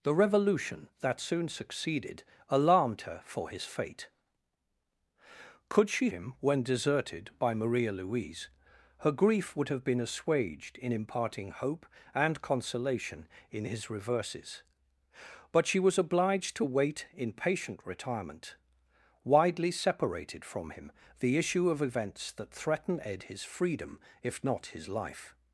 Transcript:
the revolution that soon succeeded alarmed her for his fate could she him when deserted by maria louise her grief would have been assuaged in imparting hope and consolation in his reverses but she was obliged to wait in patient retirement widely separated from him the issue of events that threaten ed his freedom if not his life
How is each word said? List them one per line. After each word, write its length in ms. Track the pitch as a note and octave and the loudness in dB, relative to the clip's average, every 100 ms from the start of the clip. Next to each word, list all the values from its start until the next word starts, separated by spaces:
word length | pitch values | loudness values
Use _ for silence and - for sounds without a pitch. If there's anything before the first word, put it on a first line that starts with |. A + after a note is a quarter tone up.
the 120 | C#3+ | 4
revolution 720 | D#3 G#3 G3+ G3+ F3 - D#3 - _ | 4 6 6 4 2 -2 -8 -14 _
that 180 | C3+ - | -2 -2
soon 280 | - E3+ E3 | -2 -2 -2
succeeded 760 | - - - - D3+ - A#2+ - - - | -6 -10 -4 -2 -2 -4 -12 -18 -20 0
alarmed 520 | C#3 D3+ F#3 C3 G#2 | 4 8 6 6 -2
her 200 | - E2+ | -8 -10
for 260 | - - D#2+ | -8 -6 -6
his 160 | F#2 | -8
fate 440 | - - G2+ - - _ _ _ _ _ _ _ _ _ _ _ - - - - _ | -8 -6 -6 -8 -18 _ _ _ _ _ _ _ _ _ _ _ -20 -20 -20 -20 _
could 220 | - G#3 | 4 4
she 180 | - B3+ | 2 0
him 260 | F2 G#2 - | -2 -8 0
when 240 | C3+ C#3+ | 2 2
deserted 640 | B2 B2 C#3+ C#3+ - D#2+ G2+ _ | 2 2 4 2 0 -10 -12 _
by 160 | B2 | 0
maria 380 | A2 A2+ B2 A2+ | 2 2 2 2
louise 580 | G2 F#2 A#2+ D#2+ - - _ _ - _ _ | -2 -2 -4 -4 -10 -16 _ _ -20 _ _
her 120 | D#3 | -2
grief 440 | C#3 G3+ A3 - D3+ | 4 4 4 0 -2
would 120 | C#3+ | -2
have 160 | C3+ | 0
been 160 | C3+ B2 | 0 0
assuaged 800 | A#2 - - D3 G2 D2+ - - | 0 -4 0 2 0 -4 -14 -8
in 120 | B2 | -2
imparting 600 | A2+ G#2+ B2 A2+ - G2 | -2 -2 -2 -2 -4 -10
hope 340 | - C3 E3+ - - - | -4 -4 -4 -12 -20 -8
and 300 | C3+ D#3 D#3 | 0 2 0
consolation 840 | - C3 - A#2+ C3 A#2+ - D#2 D#2+ - _ | 0 -2 0 -2 -2 -2 -4 -12 -16 -20 _
in 140 | G#2+ G#2 | -8 -6
his 220 | A2 - | -6 -6
reverses 760 | G#2+ G#2 A#2+ G#2 - - - _ _ _ _ _ - - - - | -8 -2 -2 -2 -10 -12 -18 _ _ _ _ _ -20 -20 -20 2
but 160 | E3 D#3+ | 2 4
she 100 | F#3+ | 4
was 220 | F#3 F3+ | 4 4
obliged 560 | E3+ F3 F#3 G3 - - | 2 2 4 0 -2 -2
to 100 | C#3+ | 0
wait 400 | C3 D3 D3+ - | 2 0 -2 -14
in 180 | - A#2 | -6 -6
patient 540 | - F3 F#3+ - G2 - | -2 -2 -2 -4 -10 -10
retirement 680 | F2+ B2+ A#2 E2+ D#2 - - _ _ _ _ _ _ | -8 -6 -6 -6 -12 -16 -18 _ _ _ _ _ _
widely 460 | B2 D3 F3 E3 E3+ | 6 6 6 2 -2
separated 760 | E3+ F#3+ - B2 E2+ D2 - | 0 0 0 -2 -2 -8 -12
from 280 | - G2+ D#2+ | -10 -8 -8
him 200 | - D2 _ - - | -12 -16 _ -20 -2
the 180 | B2+ C#3+ | 0 2
issue 320 | D#3+ F3+ F3 | 2 2 2
of 140 | D3 | 2
events 480 | C#3 A#2+ G#2 - - | 0 0 -4 -8 -12
that 180 | - G#2+ | -10 -12
threaten 500 | - - D3+ - F3 | -6 -2 0 0 -2
ed 220 | G#2+ F#2+ | -4 -8
his 200 | - G2 | -8 -12
freedom 560 | - - F3+ D3 - - - - | -12 -2 -2 -2 -6 -14 -20 -6
if 200 | B2 - | -6 -2
not 300 | D#3+ A2+ - | -2 -2 -4
his 140 | - D#2+ | -12 -6
life 480 | G#2 E2+ C#2+ - _ _ | -6 -6 -10 -18 _ _